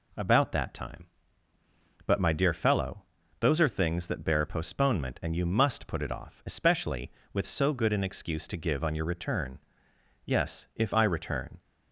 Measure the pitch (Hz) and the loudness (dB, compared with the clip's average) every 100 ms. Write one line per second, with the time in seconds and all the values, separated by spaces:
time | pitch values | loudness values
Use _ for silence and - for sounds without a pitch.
0 | _ - 95 120 - 78 65 - 60 - | _ -6 4 4 4 0 -2 -6 -10 -10
1 | - _ _ _ _ _ _ _ _ _ | -16 _ _ _ _ _ _ _ _ _
2 | - 98 87 80 92 82 131 131 67 - | 0 4 4 4 2 2 2 2 0 -8
3 | _ _ _ _ 120 156 147 - 85 85 | _ _ _ _ 2 4 2 4 2 2
4 | - - 78 76 76 82 - - 139 98 | -2 -2 2 2 2 -2 -4 0 0 2
5 | 67 - 82 82 87 101 139 - - 76 | -2 -4 -2 0 0 2 2 0 -6 -4
6 | 73 55 - - - - 165 170 - 67 | -4 -6 -8 -12 -8 0 2 2 -2 -4
7 | 62 - _ 101 98 - 139 131 110 101 | -8 -14 _ -4 -4 0 0 2 0 0
8 | 95 - - 76 - 85 80 69 78 78 | -2 -4 -4 -6 -4 -4 -2 0 0 -2
9 | 80 87 - 110 67 65 _ _ _ _ | -2 -4 -4 -4 -4 -10 _ _ _ _
10 | _ _ - 123 76 - - - 110 110 | _ _ -2 0 0 -4 -10 -4 0 2
11 | 107 82 - 67 67 - _ _ _ | 2 0 -2 -4 -6 -14 _ _ _